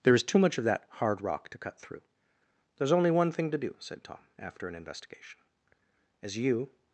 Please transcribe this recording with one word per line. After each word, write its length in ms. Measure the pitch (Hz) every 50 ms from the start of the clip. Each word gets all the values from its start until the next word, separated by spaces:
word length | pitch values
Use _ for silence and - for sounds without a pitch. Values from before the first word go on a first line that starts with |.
| -
There 120 | 131 123
is 80 | 117 -
too 160 | - - 196
much 180 | 190 175 -
of 60 | - 113
that 240 | 113 101 - - _
hard 320 | - - 120 110 104 92
rock 280 | 101 95 78 - _ -
to 100 | - -
cut 200 | - - - -
through." 220 | - - - - _ _ _ _ _ _ _ _ _ _ _ _ _ _ _ _
"There's 120 | 139 135
only 200 | 165 180 175 170
one 200 | 165 170 170 170
thing 200 | 160 - 160 156
to 80 | 147 147
do," 180 | 127 98 - _
said 240 | - - 78 -
Tom, 180 | - - - - _ _ _ -
after 280 | 98 90 - - 98
an 80 | 87 85
investigation. 680 | 82 82 78 73 - - _ - - - - - _ _ _ _ _ _ _ _ _ _ _ _ _ _ _ _ _
"As 160 | - 101 95 110
you 320 | 123 135 120 113 135 - _ _ _ _